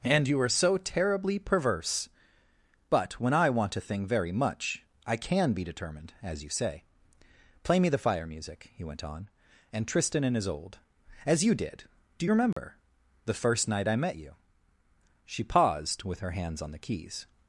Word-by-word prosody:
"And 145 -2 +5
you 145 0 +3
are 125 - +3
so 180 - +5
terribly 195 +2 0
perverse! 125 - +1 0.8
But - - +1
when 125 +4 +1
I 155 - +6
want 115 -7 0
a - - -3
thing 100 -2 -4
very 95 -5 0
much, - - -2 0.2
I 115 0 0
can 180 +2 +2
be 95 -3 -4
determined, 80 -2 -11
as 80 -6 -8
you 75 - -14
say. - - -2 0.8
Play 170 +2 +4
me 180 -1 +5
the 140 - +2
Fire 105 -11 0
music," 80 -1 -13
he - - -12
went - - -10
on, 80 +6 -10 0.4
"and 110 +1 -4
'Tristan 165 -3 +2
and 125 -2 +2
Isolde,' 95 -9 -5 0.5
as 160 +5 +4
you 225 -1 +5
did 460 - -7 0.4
do 170 - 0
you 210 - +3
remember? 225 -2 +2 0.5
the - - -2
first 120 -1 +2
night 105 -1 -1
I 110 - +3
met 115 -9 -1
you." 75 -3 -16 0.9
She - - -6
paused, - - +3
with 90 -2 -6
her 90 -2 -6
hands 85 -4 -6
on 75 -1 -8
the 80 - -12
keys. - - -7
115 Hz, 180 wpm, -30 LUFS, -, 0.9 s, I